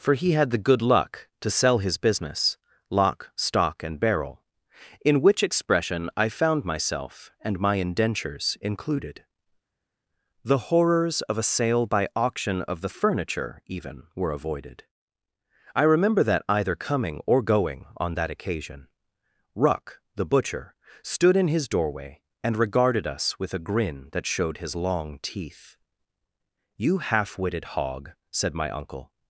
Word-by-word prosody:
For 145 - +4
he 180 +5 +1
had 150 -4 +3
the 120 -5 -2
good 130 -3 +6
luck 125 +2 +2
to - - -2
sell 125 -2 +5
his 95 -3 -1
business, 100 -9 +1 0.3
"lock, - - +1
stock, - - +1
and 80 -2 -7
barrel", - - -1 0.6
in 145 -1 +5
which 200 +8 +6
expression 85 0 +1
I 110 +1 +2
found 155 +4 +1
myself 80 -1 -4
and 100 -4 -3
my 100 0 +2
indentures 90 -4 -1
included. 105 - -5 1.2
The 135 0 0
horrors 170 -1 +4
of 105 - -1
a 110 - -1
sale 120 +1 +3
by 100 -4 +1
auction 105 -6 -1
of 90 -2 -6
the - - -4
furniture - - -2
even 70 -8 -10
were 90 -3 -2
avoided. 70 -4 -8 0.9
I 140 - +3
remember 175 +8 +5
that 105 - +1
either 105 -3 +1
coming 115 - -3
or 130 - +5
going 105 -11 +1
on 85 -1 -3
that 80 -1 -2
occasion, 75 -6 -8 0.7
Ruck, - - 0 0.2
the - - -1
butcher, - - -1 0.3
stood 180 +2 +4
in 185 -3 +4
his 150 -5 0
doorway 70 -3 -3 0.2
and 115 -1 0
regarded 115 +1 +2
us 70 - -2
with 95 0 -6
a 90 -3 -5
grin 90 -11 -2
that - - -4
showed - - -1
his - - -7
long 85 -5 -3
teeth. - - -10 1.0
"You 185 - +2
half 110 - 0
witted 90 -3 -5
hog!" 65 +1 -5 0.2
said - - -1
my - - -3
uncle. 65 -1 -11
105 Hz, 145 wpm, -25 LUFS, 85-130 Hz, 1.2 s, good